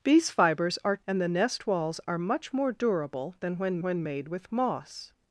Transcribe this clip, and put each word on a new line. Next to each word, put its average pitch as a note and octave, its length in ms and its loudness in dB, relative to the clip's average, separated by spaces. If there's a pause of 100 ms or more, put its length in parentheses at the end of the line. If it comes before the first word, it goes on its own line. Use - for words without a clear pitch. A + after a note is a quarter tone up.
These D#4 260 6
fibers E3+ 540 2
are G3+ 220 0
and F#3+ 160 0
the F3 60 0
nest F#3 380 0
walls E3 400 0
are E3+ 120 -4
much G3 340 -4
more C4+ 180 0
durable E3+ 720 -2
than F3+ 160 -4
when F#3 240 -2
when F3 260 -2
made C#3+ 240 -6
with F3+ 240 -8
moss. A3 640 -4 (160)